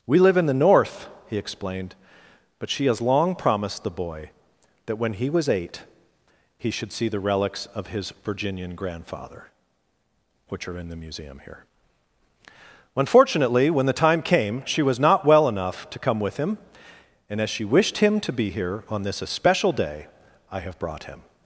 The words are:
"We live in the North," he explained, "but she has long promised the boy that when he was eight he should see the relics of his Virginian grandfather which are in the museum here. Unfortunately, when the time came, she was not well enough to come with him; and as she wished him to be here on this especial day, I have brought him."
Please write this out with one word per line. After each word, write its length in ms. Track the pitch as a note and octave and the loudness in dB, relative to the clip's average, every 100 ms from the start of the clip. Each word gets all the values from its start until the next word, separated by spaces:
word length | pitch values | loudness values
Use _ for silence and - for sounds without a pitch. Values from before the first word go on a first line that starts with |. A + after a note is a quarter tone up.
| - | 4
"We 120 | D#3 | 6
live 180 | F#3 F3+ | 6 6
in 100 | D#3+ | 2
the 60 | |
North," 560 | C3 E3 E3 A2 - - - - | 4 6 6 4 -6 -18 -20 -8
he 100 | G#2 | -6
explained, 580 | - - F#2+ F#2+ F#2 - _ - - _ _ _ | -6 -8 -6 -6 -8 -14 _ -20 -20 _ _ _
"but 100 | - | -8
she 180 | - C#3 | -2 0
has 140 | A2 | 2
long 340 | A#2+ C3+ F3 | 2 2 2
promised 480 | F3+ - G#2+ G2+ - | 0 0 2 -2 -6
the 80 | G2+ | -8
boy 400 | F2 F2 D#2 D#2 _ _ _ _ _ - | -6 -8 -8 -14 _ _ _ _ _ -10
that 80 | |
when 180 | A2 A#2 | -4 -4
he 160 | G2 C3 | -2 -2
was 180 | E3+ C#3+ | 0 0
eight 360 | G2+ E2+ - - _ _ _ _ _ _ _ | 0 -2 -12 -20 _ _ _ _ _ _ _
he 140 | A#2 | -6
should 200 | - G#2+ | -6 -10
see 180 | - A2+ | -4 -4
the 100 | G#2 | -2
relics 480 | G2 G2 G2 - - | 0 2 0 -4 -12
of 200 | A2 F2+ | -12 -8
his 260 | G2+ F#2 - | -8 -8 -10
Virginian 520 | - G2 G#2 F#2 F2+ | -8 -6 -6 -6 -10
grandfather 720 | F2 F#2+ E2+ D#2+ - - - - _ _ _ _ _ _ _ _ _ _ | -8 -8 -10 -12 -14 -14 -18 -20 _ _ _ _ _ _ _ _ _ _
which 180 | F#2 - | -12 -10
are 100 | F2 | -10
in 120 | E2+ | -10
the 80 | E2 | -12
museum 420 | D#2+ D2+ D2 C2+ | -12 -14 -14 -16
here. 200 | - G1+ _ _ _ _ _ _ _ _ - _ - - _ - | -18 -20 _ _ _ _ _ _ _ _ -20 _ -20 -20 _ -4
Unfortunately, 720 | C3+ B3 C4 E3 B2+ A#2+ C#3+ | 6 6 6 2 2 4 4
when 160 | D3+ | 2
the 80 | C3+ | 0
time 280 | B2+ D#3+ E3 | 2 2 2
came, 420 | - F3 G#2 A#2+ | 2 2 2 -6
she 160 | - - | -4 -2
was 180 | C3+ A#2+ | 0 2
not 240 | D3+ F#3 | 4 4
well 240 | C#3+ D3+ C#3+ | 6 6 6
enough 420 | G2+ F#2 - - | 0 -4 -6 -16
to 80 | - | -4
come 200 | C3+ A2 | -2 0
with 160 | G2+ | -2
him; 220 | - D#3+ G#3+ - - - - _ _ _ | -2 -4 -6 -12 -20 -20 -20 _ _ _
and 100 | G#2 | -4
as 100 | G#2+ | -4
she 140 | - | -4
wished 360 | G#2 D3 - - | 2 2 2 2
him 200 | G#3 G#3+ | 2 2
to 140 | - | -4
be 160 | B2 G#2 | -4 -4
here 340 | G#2 F2+ G#2 - | -2 -4 -6 -6
on 140 | G#2+ | -6
this 180 | G2 - | -4 -6
especial 500 | F#2 - F3 F#3 G3 | -8 0 2 4 0
day, 360 | B2+ D#2+ D2+ - _ _ _ _ | 0 -4 -6 -16 _ _ _ _
I 80 | F#2+ | -10
have 180 | F2+ E2+ | -10 -8
brought 260 | E2+ D2+ | -8 -8
him." 160 | - C#2 _ _ | -14 -18 _ _